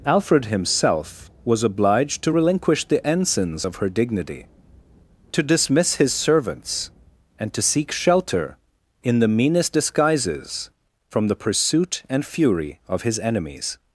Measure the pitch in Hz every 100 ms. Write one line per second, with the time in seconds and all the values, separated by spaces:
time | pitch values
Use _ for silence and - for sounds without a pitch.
0 | 139 180 - 156 107 104 87 - 139 82
1 | - - - - - 113 110 98 101 107
2 | 143 - 160 165 165 185 - 156 - 151
3 | 143 170 180 - 90 80 95 - 101 95
4 | 120 104 80 67 - _ _ - _ -
5 | _ _ _ - 147 160 - 143 175 -
6 | 139 - - 156 110 65 - - - -
7 | - _ _ _ 107 - - 143 151 -
8 | - 180 180 92 69 - _ _ _ _
9 | 127 120 113 110 135 170 165 156 - -
10 | 151 156 95 71 64 - - _ _ _
11 | _ 117 107 101 - 98 - 156 180 -
12 | - 131 147 - 147 87 76 - - 92
13 | 117 110 113 113 76 65 - - _